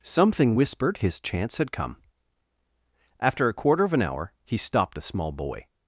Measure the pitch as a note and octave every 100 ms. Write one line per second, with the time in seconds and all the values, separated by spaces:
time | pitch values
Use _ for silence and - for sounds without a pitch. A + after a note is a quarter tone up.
0 | - - G3+ G#3 B2+ A2+ C#3 - C#3 G#3
1 | G2 - - F2+ A2 - C#3 - B1 -
2 | _ _ _ _ _ _ _ _ _ _
3 | _ _ B2+ - B2 - C#3+ D#3+ G3 D#3
4 | E2+ C2+ F2 _ _ A2 - A2+ F#2 D2
5 | - G2 D#2 C#2+ C#2+ G#1+ - _